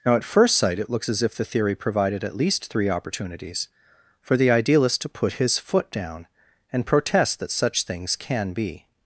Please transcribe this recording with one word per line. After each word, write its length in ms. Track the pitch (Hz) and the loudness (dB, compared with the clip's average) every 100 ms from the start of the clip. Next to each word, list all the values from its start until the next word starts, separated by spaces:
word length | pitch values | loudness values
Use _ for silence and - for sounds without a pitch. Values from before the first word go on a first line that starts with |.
Now 100 | 127 | 4
at 80 | 120 | 2
first 340 | - 196 233 - | 4 4 4 4
sight 220 | 98 90 | 0 0
it 100 | 107 | -4
looks 200 | 120 - | -4 -4
as 120 | 104 | -2
if 140 | 117 | -2
the 100 | - | -2
theory 300 | 113 117 104 | -4 0 0
provided 480 | 98 117 104 98 101 | 0 -2 0 0 -2
at 120 | 101 | -6
least 320 | 104 170 - - | -2 -2 -2 -4
three 220 | 113 101 | -2 0
opportunities 760 | 87 - - 95 85 85 87 - _ _ _ _ _ | -2 -4 -8 -8 -8 -10 -10 -10 _ _ _ _ _
for 180 | - 127 | -2 4
the 140 | 127 | 6
idealist 500 | 117 117 151 127 - | 4 4 4 4 0
to 80 | - | -6
put 240 | - 104 | -2 -2
his 260 | - 123 - | 0 0 -2
foot 320 | - 190 - | 0 0 0
down 360 | 110 85 82 85 _ _ _ _ | -6 -8 -10 -16 _ _ _ _
and 140 | 127 | -6
protest 540 | 117 147 - 196 131 - | 2 0 2 0 0 -4
that 120 | 92 | -6
such 320 | - 120 - | -2 -2 -2
things 320 | - 87 90 | -6 -8 -6
can 380 | - - 123 98 | -8 -4 -4 -4
be. 340 | 92 101 - _ _ | -4 -6 -8 _ _